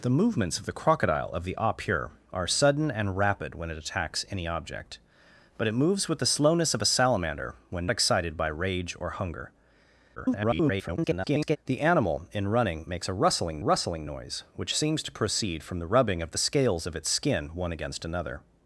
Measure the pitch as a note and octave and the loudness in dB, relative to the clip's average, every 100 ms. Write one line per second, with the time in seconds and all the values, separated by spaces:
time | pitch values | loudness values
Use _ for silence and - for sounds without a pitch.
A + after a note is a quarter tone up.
0 | B2 C3+ A#3 F#3+ F2+ - - - - D#3+ | 2 4 4 2 0 -2 -6 0 2 4
1 | F#2 D2+ A1 E2+ F2+ - A2 - - E2+ | 4 2 -2 -4 -4 0 0 0 -2 -2
2 | A#1 - _ F#2 F2 - C#3+ C#3+ D#3 G#2+ | -2 -12 _ -4 0 4 4 4 0 0
3 | G2+ F#2 G2+ G2 D2+ D#2+ E2 D#2+ - F#2+ | -2 2 2 2 -4 -6 -8 -6 -4 -4
4 | D#2+ - - G2 E2 E2 - A1+ - - | -2 -4 -6 -4 -2 -4 -6 -12 -12 -18
5 | _ _ - - _ - A2 A#2 D#3 G3+ | _ _ -20 -20 _ -2 0 2 2 2
6 | - D#3 - - D3 E3+ E3 A2+ - - | -2 0 0 4 4 4 2 2 2 4
7 | B2+ A2 E2 D2 A#2 - _ F2 F2 - | 4 4 0 -4 -8 -10 _ -4 -2 0
8 | - G#2 E2+ D#2+ D#2+ D#2 F#2 F2+ F2 - | 2 2 2 -2 -2 0 0 0 -4 -4
9 | F2 - F#2+ D2+ - _ _ _ _ _ | -6 -4 -4 -6 -12 _ _ _ _ _
10 | _ - - G#3+ G#3+ - D#3 F#3+ - E2+ | _ -4 -2 2 2 4 4 2 -2 -2
11 | E3 F2+ F#2+ D3 D3+ D3+ - C3 D3+ F3 | 0 0 2 0 2 -2 0 2 4 4
12 | F#2+ C#2+ - G#2 G2 A#2 G#2+ D#2+ C#2+ F2 | 4 0 -2 -2 2 2 2 -2 -6 -6
13 | - F#2 E3+ - E2+ D2+ A2 F#3 - E2 | -4 2 2 2 -2 -2 0 0 0 -4
14 | D2 C#2 B1 - - - F#2 - D#3 D#3 | -6 -10 -10 -12 -12 -8 -4 0 0 0
15 | - - G#2+ - G#2 D#2+ - F2 E2+ A#2+ | -4 -4 -2 0 -2 -4 -6 -6 2 2
16 | A#2 E2+ E2 G#2 - D3 B2+ E2+ F2 D#2+ | 4 0 -2 -2 0 2 2 2 -2 -6
17 | - - D3+ G2 D2 E2 F2 D#2+ D2 C#2+ | -2 -2 0 -2 -2 -4 -4 -4 -6 -6
18 | E2 F2 D#2+ B1 _ _ | -4 -4 -4 -8 _ _